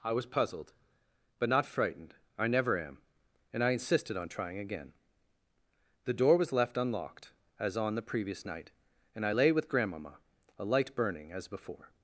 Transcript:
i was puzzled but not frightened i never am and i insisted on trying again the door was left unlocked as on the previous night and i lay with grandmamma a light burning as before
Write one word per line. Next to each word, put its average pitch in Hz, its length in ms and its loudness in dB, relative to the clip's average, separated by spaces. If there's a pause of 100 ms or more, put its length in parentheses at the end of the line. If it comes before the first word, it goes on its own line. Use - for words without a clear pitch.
i 113 100 -2
was 117 120 0
puzzled 101 480 -2 (640)
but 117 120 0
not 135 160 4
frightened 82 500 -2 (220)
i 110 100 0
never 120 300 2
am 73 220 -8 (540)
and 117 100 0
i 123 80 4
insisted 123 460 0
on 87 120 -6
trying 90 280 -6
again 98 360 -8 (1120)
the 127 80 -2
door 131 240 6
was 175 140 0
left 120 260 0
unlocked 113 560 -4 (260)
as 104 180 -2
on 107 180 0
the 113 60 -2
previous 101 440 -4
night 80 260 -10 (420)
and 107 120 -4
i 104 80 2
lay 135 200 6
with 156 160 2
grandmamma 87 500 -2 (400)
a 104 60 -6
light 131 320 0
burning 82 360 -2
as 92 160 -8
before - 440 -12 (120)